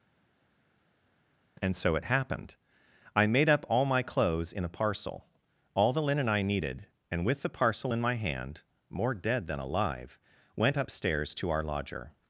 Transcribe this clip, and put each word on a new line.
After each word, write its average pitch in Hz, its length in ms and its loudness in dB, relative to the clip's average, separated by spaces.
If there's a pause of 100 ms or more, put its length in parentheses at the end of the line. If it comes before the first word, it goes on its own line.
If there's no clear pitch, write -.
(1600)
And 92 140 0
so 85 220 2
it 76 80 -2
happened. - 520 -4 (600)
I 107 100 6
made 131 220 4
up 151 200 2
all 120 160 2
my 131 180 2
clothes 85 500 0
in 90 120 -2
a 85 100 -6
parcel 104 500 -2 (500)
all 107 180 6
the 156 100 0
linen 143 260 2
I 104 140 4
needed 85 440 0 (220)
and 85 160 -2
with 131 180 0
the 180 60 -4
parcel 120 460 0
in 117 80 0
my 120 140 0
hand, 76 480 -4 (260)
more 117 260 -2
dead 104 320 -2
than 76 140 -4
alive, 67 580 -4 (380)
went 131 220 2
upstairs 78 580 -2
to 90 140 -2
our 78 120 2
lodger. 71 500 -6 (180)